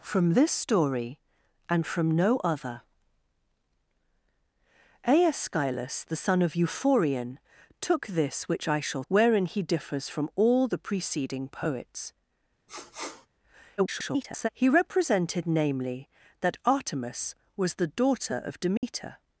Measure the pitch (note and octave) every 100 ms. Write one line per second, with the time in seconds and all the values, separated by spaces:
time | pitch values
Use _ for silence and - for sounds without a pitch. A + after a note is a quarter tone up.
0 | - G3 F3 F3 D#4 - - G3+ D3 C3
1 | A#2+ D3 _ _ _ _ - E3+ D#3+ -
2 | D#3+ D#3+ F#3+ C4 E3+ D3 B2+ A#2 _ _
3 | _ _ _ _ _ _ _ _ _ _
4 | _ _ _ _ _ _ _ _ _ _
5 | - D4+ F4 - - D#3+ C#3 B2 C3+ -
6 | - D#3+ - F#3 F3 E3+ E3+ - C#4 C4
7 | D#3 C3 A#2+ C3+ _ - - _ - E4+
8 | - E3+ C#3+ - - E3 - D3+ - C#3
9 | - G3 A#3 G#3+ F3+ G#3 E3+ E3 - C#3+
10 | - - D3+ - A3+ B3 C4 F3 - G3
11 | - D#3 C3+ C3 C3+ - E3 B2+ - -
12 | - _ _ _ _ _ _ - - -
13 | - - _ _ _ - - - F#3+ -
14 | - C#4+ - - A3+ - C4 D4+ F4+ F#4+
15 | E4+ G3+ E3+ F3+ E3+ D#3+ D3+ C3+ B2+ B2+
16 | C3+ _ - _ F3+ - - C#4 - C#3
17 | A#2+ - - - _ - F3+ - E3 -
18 | C4 B3+ - B2 - - F3+ G3+ B3 -
19 | - - _ _